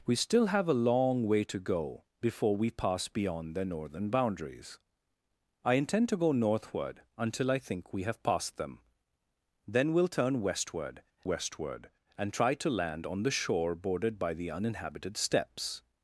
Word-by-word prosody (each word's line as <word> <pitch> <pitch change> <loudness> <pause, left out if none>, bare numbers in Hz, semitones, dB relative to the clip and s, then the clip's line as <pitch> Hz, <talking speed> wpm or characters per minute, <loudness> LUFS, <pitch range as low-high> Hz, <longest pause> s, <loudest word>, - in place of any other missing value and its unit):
We 120 - +3
still 230 - +5
have 200 -2 +2
a 125 -7 +4
long 125 -1 +4
way 105 0 +4
to 100 - -5
go 95 - -3 0.2
before 115 -3 +2
we 110 +3 +1
pass 90 -4 -1
beyond 80 -6 -3
their 95 - -1
northern 80 +3 -5
boundaries. 105 -10 -2 0.8
I 125 - +5
intend 200 - +3
to 215 - +1
go 165 -2 +4
northward 110 -5 0 0.2
until 115 +3 0
I 135 - +3
think 90 -8 -8
we 100 - -3
have 115 +1 -4
passed - - 0
them. - - -8 0.9
Then 130 +6 +3
we'll 175 +2 +6
turn 130 -6 +1
westward 100 - -3 0.2
westward, - - -4 0.3
and 100 0 -3
try - - +3
to - - -1
land 80 -2 -2
on 95 +3 -3
the 135 - +2
shore 85 -10 +1
bordered 95 +5 -1
by 85 - -1
the 85 +1 -6
uninhabited 105 +6 -5
steppes.' - - 0
110 Hz, 165 wpm, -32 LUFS, 95-130 Hz, 0.9 s, we'll